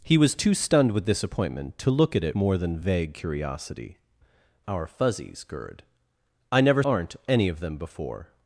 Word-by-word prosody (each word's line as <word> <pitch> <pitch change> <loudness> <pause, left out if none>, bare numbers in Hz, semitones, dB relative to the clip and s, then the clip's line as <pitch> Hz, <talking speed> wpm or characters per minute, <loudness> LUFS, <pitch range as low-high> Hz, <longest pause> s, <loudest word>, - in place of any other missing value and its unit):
He 160 - +5
was 150 -3 +5
too 210 -2 +3
stunned 145 -9 +4
with 105 0 -2
disappointment 70 -9 -3
to 135 - +1
look 160 +4 +3
at - - +1
it - - -2
more 100 -1 +2
than 85 -2 -4
vague 85 -3 -2
curiosity. 75 -7 -8 0.7
"Our - - -5
Fuzzies, - - -3
Gerd. - - -13 0.7
I 130 - +5
never 140 +1 +5
aren't 125 -12 -1
any 115 -7 +4
of 80 -2 -6
them 80 -4 -7
before." - - -10
100 Hz, 170 wpm, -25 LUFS, 80-135 Hz, 0.7 s, He